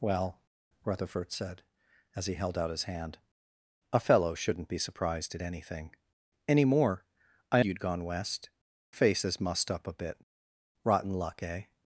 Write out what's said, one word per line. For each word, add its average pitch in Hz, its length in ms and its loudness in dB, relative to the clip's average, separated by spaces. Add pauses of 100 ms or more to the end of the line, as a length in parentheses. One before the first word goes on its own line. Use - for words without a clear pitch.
"Well," 92 400 0 (420)
Rutherford 92 480 -4
said, 90 300 -8 (540)
as 92 100 -6
he 95 80 -2
held 87 240 -2
out 82 140 0
his 82 120 -6
hand, 82 360 -8 (760)
"a 120 60 6
fellow 87 360 6
shouldn't 87 320 -4
be 90 100 -4
surprised 82 580 -4
at 85 60 -8
anything 85 540 -8 (520)
any 147 180 6
more. 131 400 2 (460)
I 123 140 6
you'd 92 160 -2
gone 87 240 -2
west. 87 440 -6 (420)
Face 104 360 4
is 92 140 -2
mussed 90 320 -2
up 87 160 -4
a 90 60 -8
bit. - 240 -8 (680)
Rotten 110 280 2
luck, 87 300 -4
eh?" 90 220 -6 (260)